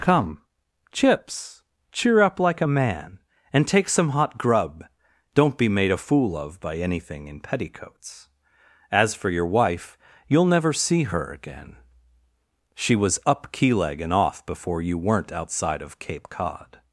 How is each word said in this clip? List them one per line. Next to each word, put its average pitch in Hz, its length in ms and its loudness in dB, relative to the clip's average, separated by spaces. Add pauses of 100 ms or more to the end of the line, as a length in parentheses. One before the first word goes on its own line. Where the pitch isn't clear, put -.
"Come, 117 400 2 (500)
Chips, - 680 0 (300)
cheer 226 300 4
up 196 180 2
like 175 200 2
a 165 60 2
man, 104 560 0 (320)
and 143 160 4
take 190 220 2
some 165 220 2
hot 143 260 0
grub! 87 480 0 (500)
Don't 147 220 4
be 120 100 2
made 98 240 2
a 92 60 2
fool 120 400 0
of 76 240 -10
by 80 160 -6
anything 80 500 -6
in 73 140 -16
petticoats! - 880 -10 (640)
As 107 200 2
for - 160 -6
your 85 160 0
wife, 90 520 -2 (300)
you'll 160 180 4
never 170 260 2
see 170 320 0
her 85 280 -4
again; 71 440 -16 (960)
she - 220 0
was 101 300 0
'up - 260 -2
keeleg 92 480 0
and 82 140 -4
off' 90 320 0
before 82 360 -6
you 87 160 -2
weren't 92 360 -2
outside 82 480 -6
of 73 180 -16
Cape - 300 -12
Cod. - 500 -10 (140)